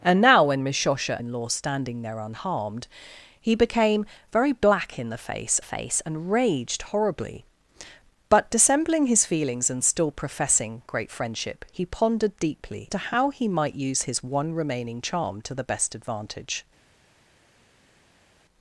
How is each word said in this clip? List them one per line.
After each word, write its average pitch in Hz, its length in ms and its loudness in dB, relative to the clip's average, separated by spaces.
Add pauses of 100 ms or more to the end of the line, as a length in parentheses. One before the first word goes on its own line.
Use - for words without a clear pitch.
And 180 160 6
now 226 260 8
when 135 180 2
Mishosha 135 580 -2
in 120 140 -8
law 117 180 -6
standing 131 540 -4
there 110 160 -8
unharmed 110 680 -6 (540)
he 226 140 2
became 220 500 2 (280)
very 262 200 4
black 202 460 2
in 117 120 -6
the 113 60 -8
face - 440 -4
face - 440 -6
and 160 240 -6
raged 202 540 0
horribly. - 640 -4 (840)
But 220 220 6
dissembling 302 560 4
his 233 180 4
feelings 131 440 0
and 254 140 -2
still 156 280 2
professing 120 760 -4
great - 240 -4
friendship - 640 -6
he 180 140 -2
pondered 226 540 0
deeply 104 500 -4
to - 80 -4
how 247 320 0
he 254 180 -4
might 156 280 0
use 135 260 -2
his - 220 -4
one 143 300 -2
remaining 123 480 -4
charm 107 400 -4
to - 140 -10
the 131 80 -6
best - 320 -4
advantage. - 720 -8 (2000)